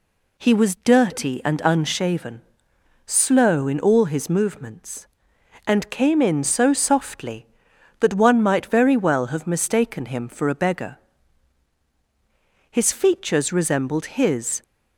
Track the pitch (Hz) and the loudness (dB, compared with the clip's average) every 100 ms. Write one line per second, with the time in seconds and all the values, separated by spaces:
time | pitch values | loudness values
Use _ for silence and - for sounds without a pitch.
0 | _ _ _ _ 247 214 220 185 - 254 | _ _ _ _ 2 4 2 0 2 4
1 | 220 - 139 127 147 151 160 165 151 - | 4 -2 -6 -4 -4 0 2 2 -2 -4
2 | 180 175 120 117 _ _ _ _ _ _ | -2 -4 -6 -16 _ _ _ _ _ _
3 | - - - 262 233 156 135 143 202 226 | -6 -4 2 4 4 2 -2 0 4 4
4 | 196 147 - 175 208 - 117 110 - - | 2 -2 -2 -2 -2 -6 -16 -16 -18 -18
5 | - _ _ _ _ - - 208 - - | -18 _ _ _ _ -10 -2 -2 -2 -2
6 | 277 320 233 151 139 - 254 277 - 277 | 0 2 2 0 -2 0 0 0 0 -2
7 | - - 123 113 _ _ _ _ _ _ | -2 -14 -14 -14 _ _ _ _ _ _
8 | 220 196 226 240 208 196 - 220 254 262 | 0 4 4 4 2 0 0 2 2 2
9 | 185 139 120 156 175 170 - 220 233 - | 2 0 -2 -6 -4 -4 -2 -2 -2 -6
10 | 120 127 120 - 143 139 180 180 107 - | -8 -8 -10 -4 -4 -2 -2 -4 -10 -14
11 | _ _ _ _ _ _ _ _ _ _ | _ _ _ _ _ _ _ _ _ _
12 | _ _ _ _ _ _ _ 247 - - | _ _ _ _ _ _ _ -4 -4 0
13 | 381 349 - 156 143 180 165 139 131 151 | 0 0 -2 -2 0 -2 0 -2 -2 -6
14 | - - 240 127 113 - _ _ _ | -6 -2 0 0 -6 -10 _ _ _